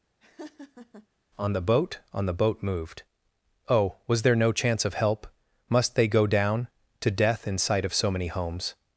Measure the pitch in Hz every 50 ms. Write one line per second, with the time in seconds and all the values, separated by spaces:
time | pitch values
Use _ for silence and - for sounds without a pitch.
0 | _ _ _ _ _ - _ - 302 302 _ - 277 - _ 247 233 _ - 214
1 | _ _ _ _ _ _ _ - 104 101 101 95 87 101 113 135 180 - - -
2 | _ _ - 101 101 95 87 87 107 113 104 - - 98 95 85 80 - - -
3 | - _ _ _ _ _ _ _ _ _ _ _ _ - 127 110 101 92 - _
4 | _ - 117 113 110 131 120 113 113 113 110 - - 120 113 107 - 101 - -
5 | 113 104 110 - - - _ _ _ _ _ _ _ _ 117 123 120 - _ -
6 | 117 107 107 110 107 104 107 101 101 104 107 117 120 - _ _ _ _ _ _
7 | - 117 98 104 107 107 113 - - 107 98 92 - - 107 98 95 92 - -
8 | - 101 92 92 90 82 - 95 87 85 85 90 - - - _ _ _ _